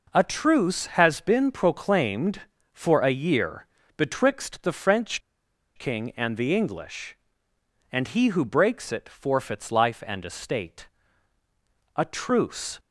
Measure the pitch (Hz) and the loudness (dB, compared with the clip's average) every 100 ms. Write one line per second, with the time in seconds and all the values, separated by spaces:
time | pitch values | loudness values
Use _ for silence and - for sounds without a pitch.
0 | _ 175 185 - 302 311 175 - - - | _ 2 2 0 2 4 2 -2 -4 4
1 | 165 147 - 240 269 - 180 156 - 196 | 4 4 0 2 2 2 0 0 0 2
2 | 117 101 180 196 - _ _ _ - 147 | 2 0 -2 -4 -14 _ _ _ 2 4
3 | 135 131 160 135 82 78 - _ _ - | 4 0 0 0 -2 -6 -20 _ _ -4
4 | 151 - 262 277 - - 185 - - 214 | -4 2 2 2 -12 -6 -6 0 2 2
5 | 220 - _ _ _ _ _ _ - 113 | 0 -10 _ _ _ _ _ _ -6 -4
6 | 117 - 117 110 123 202 175 85 76 - | -6 -4 -4 -2 -2 0 -2 -6 -12 -14
7 | - - _ _ _ _ _ _ _ 127 | -16 -18 _ _ _ _ _ _ _ -4
8 | 127 226 247 180 117 143 202 240 - 110 | -2 0 2 2 0 2 2 0 -8 -8
9 | - - 139 135 - 107 - 113 117 113 | -8 -10 -2 -2 -2 -10 0 2 2 0
10 | - 98 95 - - 127 85 - - _ | -8 -8 -8 -14 -6 -6 -6 -14 -20 _
11 | _ _ _ _ _ _ _ _ _ - | _ _ _ _ _ _ _ _ _ -6
12 | - - - 240 120 - - - _ | -6 -6 0 0 0 -6 -12 -12 _